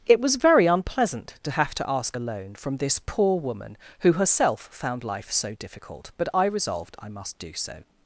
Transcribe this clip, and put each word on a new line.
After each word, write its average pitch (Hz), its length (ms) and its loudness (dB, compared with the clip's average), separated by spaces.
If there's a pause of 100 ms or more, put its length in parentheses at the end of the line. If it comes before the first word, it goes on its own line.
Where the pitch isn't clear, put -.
"It 233 120 8
was 262 160 2
very 294 300 6
unpleasant 180 760 0
to 147 80 -4
have 147 240 0
to - 140 -4
ask 131 280 -4
a 120 60 -4
loan 104 340 -8
from 135 220 -6
this 139 280 0
poor 190 340 2
woman, 107 380 -8 (240)
who 175 120 6
herself - 580 2
found 123 320 -6
life 101 300 -8
so 107 220 -2
difficult, - 640 -14
but 170 180 -2
I 185 100 4
resolved 104 540 -4
I 107 100 -14
must 101 300 -12
do 82 160 -12
so. - 320 -8 (200)